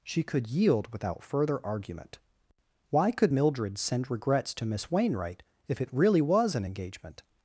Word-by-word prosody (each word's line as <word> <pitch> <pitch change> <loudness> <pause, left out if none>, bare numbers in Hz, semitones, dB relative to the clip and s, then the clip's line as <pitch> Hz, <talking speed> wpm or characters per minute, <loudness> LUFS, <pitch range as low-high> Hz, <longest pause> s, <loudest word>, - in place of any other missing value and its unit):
She 165 - -2
could 140 -6 -3
yield 130 - +2
without - - -7
further 145 0 -1
argument. 100 -5 -8 0.7
Why 155 +9 +4
could 215 - +3
Mildred 135 -8 +1
send 125 +4 -2
regrets 135 +3 0
to 115 - -5
Miss 110 -2 -4
Wainwright, 170 - -1 0.2
if - - -3
it 130 - -4
really 175 +6 +5
was 200 +8 +3
an 100 - -2
engagement 95 0 -11
130 Hz, 160 wpm, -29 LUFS, 105-165 Hz, 0.7 s, really